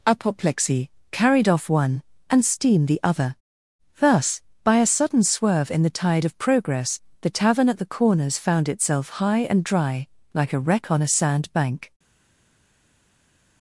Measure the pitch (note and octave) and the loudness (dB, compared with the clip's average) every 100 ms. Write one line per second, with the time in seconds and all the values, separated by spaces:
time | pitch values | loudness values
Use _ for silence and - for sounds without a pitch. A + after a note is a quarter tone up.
0 | - A3+ G#3+ G3+ E3+ - - C3 C3 - | 0 0 -2 -2 -2 -2 -2 -2 -4 -14
1 | _ - A#3+ C4+ G3+ E3 - D#3 C3+ C3+ | _ 0 2 4 2 0 0 -2 0 -4
2 | _ - _ C4 A#3+ - C4 F#3+ C#3+ D3+ | _ -20 _ 0 2 -2 2 2 2 0
3 | F3 E3 C3 - _ _ _ _ _ _ | 0 -2 -4 -6 _ _ _ _ _ _
4 | D4 G3+ - - _ - - A3+ A#3 - | 2 2 0 -8 _ -4 0 2 2 0
5 | D4+ C4+ G3 - G#3+ E3+ C#3+ D#3+ E3 - | 0 2 0 0 0 0 0 0 0 0
6 | F3+ E3 D#3+ _ - C4 - C3 B2+ - | 0 0 -2 _ 0 0 0 -4 -6 -8
7 | - - F3 - G#3+ A#3 B3+ A#3 F#3 - | -12 -8 -8 0 0 2 0 -2 -8 0
8 | A#3 F3 C#3 - - E3+ D3 G3 - C#3+ | 2 2 0 -2 0 0 0 -4 -2 -2
9 | C#3 - G3 A3 A#3+ G3 F3 F#3+ C#3+ C3 | -4 -4 0 0 2 0 0 -2 0 -4
10 | C#3 - _ D#3 C#3+ C#3 C#3+ G#3+ - D#3 | -8 -16 _ -4 -2 -2 0 -2 0 0
11 | D3 - D3+ C#3+ - E3+ C3+ B2 - _ | 0 0 0 0 -2 -2 -2 -4 -12 _
12 | _ _ _ _ _ _ _ _ _ _ | _ _ _ _ _ _ _ _ _ _
13 | _ _ _ _ _ _ | _ _ _ _ _ _